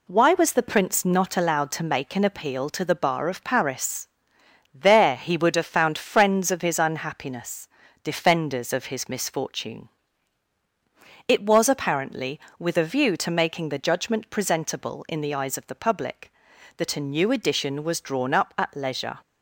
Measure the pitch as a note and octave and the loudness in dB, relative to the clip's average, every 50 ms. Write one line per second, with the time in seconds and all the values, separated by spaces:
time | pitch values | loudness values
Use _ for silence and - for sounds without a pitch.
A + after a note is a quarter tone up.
0 | _ - F3+ G#3+ B3 D4+ F#4 F4+ E4 D#4 - B3+ A#3+ - - A3 F#3 - - - | _ 0 2 4 6 6 6 4 2 2 2 -2 -2 2 2 2 2 2 -2 -2
1 | - F#3 F3+ F3+ F#3+ - - F#3+ F3 E3+ D#3 D3 C#3+ C#3 - - E3 D#3+ D3 B2+ | 0 2 2 2 2 0 0 0 0 2 0 0 -2 -2 -4 -6 -2 -2 -2 -2
2 | C#3+ _ - F#3+ G3+ G3 G3 - - D3 B2+ C3 C3 D3+ - - F#3 D#3+ F3 - | -2 _ 0 0 0 0 0 -4 -8 -6 -4 -4 -6 -6 -6 -6 -2 -2 0 0
3 | - C#3 C3 C3 C3+ E3 F#3 - _ - B3+ A#3+ F3 C#3 C3 - - - - - | 0 -2 0 0 -4 -4 -6 -6 _ 0 0 0 0 0 -2 -4 -8 -6 -6 -10
4 | - _ _ _ _ _ _ _ _ _ _ _ _ _ _ C3+ B2+ F#3+ G#3+ A3 | -12 _ _ _ _ _ _ _ _ _ _ _ _ _ _ 2 6 8 8 8
5 | G3 D3+ B2+ B2 - E3 F3 D#3 E3 E3+ D#3 E3+ D#3+ - - F3 D#3+ D#3+ D#3 - | 8 6 2 -2 -2 -2 0 2 2 2 2 0 -4 0 2 2 2 2 0 -4
6 | - - - A3+ G3+ G3 G3 F#3+ F#3 E3 F#3 E3 - F3 E3 - D#3+ D#3 D#3+ D3+ | -10 0 4 4 4 4 4 0 0 -2 -2 0 -2 -2 0 2 0 0 0 -4
7 | - D#3 D3 - - C#3 B2+ A#2 - - - - - _ _ _ _ _ _ _ | -6 -10 -10 -10 -12 -10 -10 -10 -12 -12 -14 -16 -16 _ _ _ _ _ _ _
8 | _ D#3 D3 - - F#3 E3+ E3 D#3+ D3 C3+ B2 A#2 - - B2+ - - C3+ B2 | _ -8 -8 2 4 4 4 4 0 -4 -4 -6 -4 -4 -4 -6 -4 -6 -10 -10
9 | - - B2+ B2 - - - C#3+ C3 - - - - A2 A2+ G#2+ - A#2 _ _ | -8 -8 -8 -8 -8 -6 -6 -6 -8 -6 -8 -10 -10 -10 -12 -14 -18 -20 _ _
10 | _ _ _ _ _ _ _ _ _ _ _ _ _ _ _ _ _ _ _ _ | _ _ _ _ _ _ _ _ _ _ _ _ _ _ _ _ _ _ _ _
11 | - - - - _ - B3 - G3+ G#3 G#3+ A3 A3+ - C4 - - F#3+ D#3 C#3 | -20 -20 -20 -12 _ 2 2 2 4 6 6 6 8 6 2 2 0 0 0 0
12 | C3+ - - - C3 C3 D3 - - - _ _ F3 F3 E3 F3+ E3 D#3+ B3+ C#4 | -2 -6 -8 -8 -8 -8 -8 -10 -16 -20 _ _ -4 0 0 0 0 0 0 2
13 | D4+ A#3 E3+ - - F3 E3+ E3+ E3 E3 - - E3 D3 C#3+ C#3 - F3 D#3+ D#3+ | 2 2 2 0 -2 -2 0 0 0 0 -2 -6 -6 -6 -6 -4 0 0 0 0
14 | - - A3+ A3 G3 _ - A3 G3 - F3+ D#3+ D#3 - - C#3 - A#2 - D3 | 0 -2 -2 -2 -2 _ -6 -4 0 0 0 -2 -2 -6 -8 -8 -8 -10 -10 -10
15 | - - D#3+ D#3 D3 D3 D3 C#3 C3+ C3+ - C#3 - - C3+ _ - A3+ G#3+ - | -10 -8 -6 -6 -4 -4 -4 -4 -4 -6 -6 -10 -10 -14 -14 _ -2 -2 -2 -2
16 | C3 B2 - _ - _ _ _ _ _ - - - - _ _ E3 - - D3+ | -4 -10 -10 _ -20 _ _ _ _ _ -20 -20 -20 -20 _ _ -6 -4 -4 -6
17 | C#3+ C#3 C#3+ D#3 F3+ A3 C4+ B3 - D#3 C#3 - - C#3 C#3 D3 D3+ E3 E3+ - | -6 -2 0 0 2 2 0 0 0 -2 -2 0 -4 -4 -6 -4 -4 -4 -4 -4
18 | _ - C#3 C3 B2+ B2+ D3+ F#3 - - _ - F#3+ - - C#3+ C3+ C3 B2+ - | _ -4 -4 -2 0 2 2 0 0 0 _ -6 -6 -4 -6 -8 -6 -6 -6 -6
19 | - A#2 B2+ - _ _ _ _ | -8 -8 -10 -10 _ _ _ _